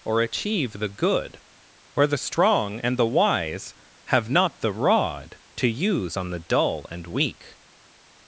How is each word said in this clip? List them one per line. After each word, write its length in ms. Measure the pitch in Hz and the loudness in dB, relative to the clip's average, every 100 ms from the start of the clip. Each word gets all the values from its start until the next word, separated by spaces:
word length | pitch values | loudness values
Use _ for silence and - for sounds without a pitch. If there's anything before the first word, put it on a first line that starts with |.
Or 160 | - 113 | 0 0
achieve 600 | 117 - 202 214 123 107 | 0 -2 -2 -2 -2 -4
the 100 | 104 | -6
good, 500 | 101 180 151 67 - - - - - - | -2 0 0 -4 -14 -20 -20 -20 -20 -6
Where 140 | - 147 | 0 2
the 80 | |
strong 640 | 143 - - 196 180 104 107 | 2 -2 2 4 2 0 -2
and 140 | 120 123 | -2 2
the 100 | 117 | 2
wise 680 | 123 196 120 80 90 - - - - | 4 2 2 -2 -6 -10 -18 -20 -20
have 260 | - 131 110 | 0 0 2
not 300 | 151 185 - | 2 2 0
the 120 | 113 | -2
rod 680 | 101 143 214 98 73 - - - - | 2 2 2 0 -4 -12 -18 -16 -2
To 100 | 123 | -2
use 500 | 117 196 160 90 101 | 0 0 0 0 -4
on 140 | 90 | -4
the 80 | 87 | -6
dull 480 | 82 127 156 80 71 | 0 2 2 -2 -8
and 160 | 87 85 | -10 -6
weak. 500 | 107 147 - - - - _ - _ - - | -4 -4 -6 -20 -20 -20 _ -20 _ -20 -20